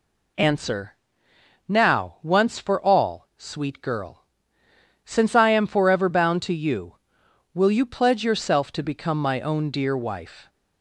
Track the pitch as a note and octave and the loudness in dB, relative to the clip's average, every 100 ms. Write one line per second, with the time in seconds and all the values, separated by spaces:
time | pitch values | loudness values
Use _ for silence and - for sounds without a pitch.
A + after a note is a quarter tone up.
0 | _ _ _ - D#3 D3 - G#2 G2 _ | _ _ _ -2 0 0 -4 -6 -6 _
1 | _ _ _ _ _ _ - G#3 G#3+ B2 | _ _ _ _ _ _ -2 2 4 2
2 | F2+ _ D#3 F#3+ A3+ - - G3 F#3+ F#3 | -2 _ 0 2 2 -4 -4 -2 4 4
3 | G2+ E2+ _ _ - D3 C#3+ - - A2+ | 2 -6 _ _ -14 -6 -6 -6 -6 -6
4 | F2 - _ _ _ _ _ _ _ _ | -8 -16 _ _ _ _ _ _ _ _
5 | - - A3 A#3+ A3 A3 G#3 G#3 F#3 F#3 | -4 0 2 4 4 4 2 2 2 2
6 | F#3 F3 E3+ E3+ - E3+ D#3 A2 F2 _ | 2 2 2 0 -4 -4 -2 -4 -6 _
7 | _ _ _ _ _ E3+ G3 G#3+ B3+ - | _ _ _ _ _ 0 2 2 -2 0
8 | B3 A#3 A3+ G#3+ - D3+ C#3 - D3 C#3 | 0 2 -2 -4 0 0 0 -6 -6 -6
9 | F3 D#3 C#3 B2+ C3+ D#3 D3+ C#3 C3+ C3+ | -4 -2 -2 -2 -4 -4 -4 -2 -2 -2
10 | A#2 F#2+ E2+ - - _ _ _ | -4 -8 -12 -20 -20 _ _ _